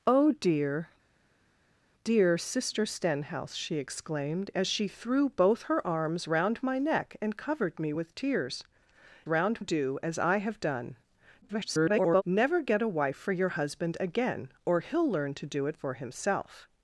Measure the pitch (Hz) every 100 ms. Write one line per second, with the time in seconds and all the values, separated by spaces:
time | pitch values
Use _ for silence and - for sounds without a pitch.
0 | - 262 302 294 185 151 143 147 170 _
1 | _ _ _ _ _ _ _ _ _ _
2 | - 226 180 170 - 254 - - 214 -
3 | 175 143 147 156 - - - 156 127 -
4 | - 151 143 170 196 - 190 - 202 -
5 | 233 262 285 - 185 233 - 320 185 160
6 | 160 170 - 160 190 233 254 262 294 240
7 | - - 214 - - 302 185 - 156 151
8 | 165 - 277 233 131 - - _ _ _
9 | - - - 160 190 226 190 160 131 135
10 | 165 160 160 202 208 208 160 131 127 131
11 | _ _ - - - 208 - 156 160 208
12 | 175 185 180 190 269 349 262 208 226 160
13 | 139 - - 180 185 175 147 - 170 165
14 | 185 226 247 110 123 _ - 175 - 330
15 | 320 170 143 143 147 143 139 156 139 127
16 | 123 - 202 185 - - - _